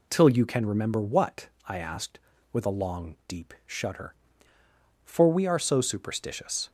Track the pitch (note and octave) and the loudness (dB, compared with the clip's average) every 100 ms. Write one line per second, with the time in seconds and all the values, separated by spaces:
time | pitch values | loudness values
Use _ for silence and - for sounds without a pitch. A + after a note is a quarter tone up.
0 | _ - D#3 A#2+ A#2+ B2 G#2+ G#2 A2 A2 | _ 6 6 6 2 0 0 0 0 -2
1 | G#2 D#3 - - - _ - F#2 E2 F2 | 0 0 0 -6 -20 _ -10 -8 -8 -8
2 | - - _ _ _ A#2 G#2 G2 F#2+ F2 | -10 -14 _ _ _ -4 -2 -2 -4 -4
3 | E2+ D#2 - F2+ E2 - _ - G#2+ F#2 | -10 -14 -10 -10 -10 -20 _ -6 -6 -6
4 | - _ _ _ _ _ _ _ _ _ | -14 _ _ _ _ _ _ _ _ _
5 | - - E3+ E3+ F#3+ E3+ - C3+ B2 G2+ | -8 4 6 6 0 -2 2 0 0 -6
6 | - - - - - - - | -8 -10 -10 -12 -8 -8 -6